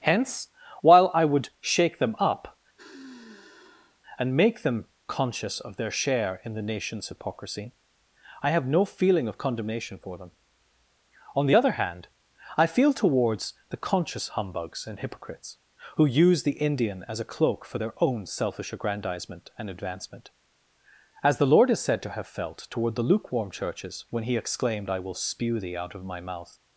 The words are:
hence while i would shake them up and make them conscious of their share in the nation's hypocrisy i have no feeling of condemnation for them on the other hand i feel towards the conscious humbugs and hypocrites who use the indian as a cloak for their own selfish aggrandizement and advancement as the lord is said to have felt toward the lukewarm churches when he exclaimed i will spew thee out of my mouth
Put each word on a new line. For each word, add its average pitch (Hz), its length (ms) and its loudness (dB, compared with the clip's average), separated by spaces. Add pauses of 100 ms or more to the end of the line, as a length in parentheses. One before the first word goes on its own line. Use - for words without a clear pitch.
hence - 480 0 (320)
while 180 320 10
i 165 120 4
would 143 240 2 (100)
shake - 400 0
them 117 200 2
up - 380 -2 (1600)
and 127 180 0
make 214 260 4
them 120 220 0 (240)
conscious 117 520 -4
of 101 180 -12
their 113 120 -2
share 104 540 -2
in 113 80 -8
the 110 100 -4
nation's 107 460 -6
hypocrisy - 680 -10 (680)
i 147 80 0
have 156 160 0
no 156 180 4
feeling 180 440 2
of - 100 -8
condemnation 110 600 -4
for 90 200 -12
them 90 140 -16 (1000)
on 143 120 2
the 143 100 6
other 240 180 6
hand 90 360 -4 (500)
i 165 80 6
feel 269 260 4
towards 127 640 2 (160)
the - 60 -6
conscious - 540 -2
humbugs 90 580 -6
and 107 120 -10
hypocrites - 580 -12 (400)
who 156 80 8
use 156 360 6
the 143 160 0
indian 120 500 0
as 110 120 -6
a 113 100 -6
cloak 131 340 0
for - 140 -10
their 110 220 -4
own 123 280 0
selfish - 460 -4
aggrandizement 98 880 -6
and 107 100 -8
advancement 95 640 -10 (920)
as 147 140 4
the 143 100 2
lord 196 240 6
is 220 120 0
said 113 220 0
to 104 60 -6
have - 180 -8
felt - 420 -8
toward 113 260 -2
the 120 120 -2
lukewarm 131 420 -4
churches - 580 -10
when 113 160 -6
he 120 140 -2
exclaimed 107 500 -4
i 95 120 -2
will 92 140 -8
spew 117 460 -4
thee 90 160 -6
out 87 180 -8
of 92 120 -12
my 90 160 -8
mouth 90 360 -12 (180)